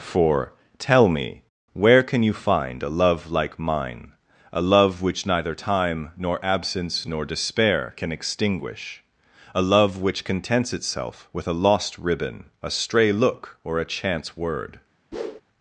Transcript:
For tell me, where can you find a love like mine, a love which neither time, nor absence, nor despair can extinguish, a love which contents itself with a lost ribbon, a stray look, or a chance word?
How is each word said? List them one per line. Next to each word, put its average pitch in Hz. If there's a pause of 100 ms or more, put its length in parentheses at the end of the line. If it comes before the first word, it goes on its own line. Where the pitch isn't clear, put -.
For 76 (280)
tell 131
me, 69 (300)
where 117
can 127
you 107
find 69
a 73
love 82
like 78
mine, 71 (380)
a -
love 95
which 92
neither 82
time, 82
nor 90
absence, 90
nor 78
despair 80
can 82
extinguish, 78 (500)
a 95
love 98
which 95
contents 117
itself -
with 90
a 85
lost 98
ribbon, 73 (180)
a 82
stray 113
look, -
or 82
a 80
chance -
word? 78 (800)